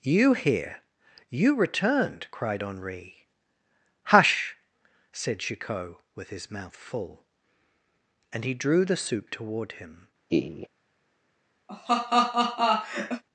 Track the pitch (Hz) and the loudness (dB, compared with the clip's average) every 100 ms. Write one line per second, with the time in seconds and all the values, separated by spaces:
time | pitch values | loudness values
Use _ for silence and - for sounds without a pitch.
0 | 131 180 269 247 147 98 73 - _ _ | 2 4 6 4 2 2 -2 -12 _ _
1 | _ - _ 120 233 277 185 - 196 285 | _ -20 _ 2 2 4 2 2 0 2
2 | 156 - - - 117 104 101 95 92 92 | 0 -4 -16 -6 -4 -4 -6 -6 -8 -10
3 | 87 - _ _ _ _ _ _ _ _ | -14 -20 _ _ _ _ _ _ _ _
4 | - 208 - - - - _ _ _ _ | 8 8 8 0 -6 -12 _ _ _ _
5 | _ - - 98 - 110 - 101 90 85 | _ -8 -4 -4 -6 -8 -6 -6 -6 -14
6 | _ - 92 95 - 104 90 - - 123 | _ -16 -12 -12 -10 -10 -12 -16 -10 -8
7 | 85 73 _ _ _ _ _ _ _ _ | -8 -12 _ _ _ _ _ _ _ _
8 | _ _ _ 113 123 123 139 170 185 180 | _ _ _ -6 -6 -4 2 2 2 -2
9 | - 110 - - 110 110 107 - 85 82 | -2 -4 -6 -10 -6 -6 -8 -12 -18 -20
10 | 92 _ _ 80 69 73 - _ _ _ | -20 _ _ -2 -2 -12 -16 _ _ _
11 | _ _ _ _ _ _ - 202 - 233 | _ _ _ _ _ _ -20 -16 -2 0
12 | - 240 233 240 220 - 220 214 - - | 4 2 2 0 -2 0 2 2 -2 -8
13 | 208 240 _ | -8 -10 _